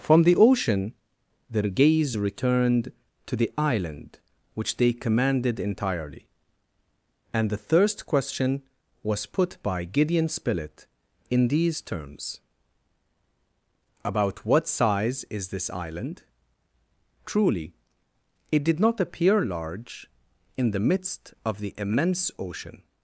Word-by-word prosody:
From 160 +2 +7
the 175 +1 +7
ocean 120 - +5 0.5
their 105 -2 -1
gaze 145 +3 +4
returned 120 +4 +1 0.3
to 125 - -3
the 115 0 0
island 105 - -2 0.3
which 110 - -3
they 120 -1 +4
commanded 125 +1 +1
entirely, 90 -7 -4 1.1
and 110 -2 +1
the 105 - -2
thirst 180 - +2
question 135 -1 0 0.4
was 105 -1 -2
put 185 -2 -1
by 90 -4 -2
Gideon 155 - +1
Spilett 80 - -4 0.4
in 125 0 +4
these 160 +3 +1
terms: 75 -5 -8 1.6
"About 100 0 -2
what 155 +7 +4
size 115 -1 +1
is 100 -4 -6
this 95 -2 -3
island?" 85 -1 -7 1.0
Truly, 90 - 0 0.8
it 150 -2 +2
did 165 +1 +1
not 225 -1 +3
appear 190 +3 +3
large 85 +5 -7 0.5
in 125 -3 +1
the 100 +2 -1
midst 185 0 -1
of 110 -2 -3
the 100 -1 -6
immense 150 - 0
ocean. 90 -2 -9
120 Hz, 115 wpm, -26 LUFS, 100-155 Hz, 1.6 s, From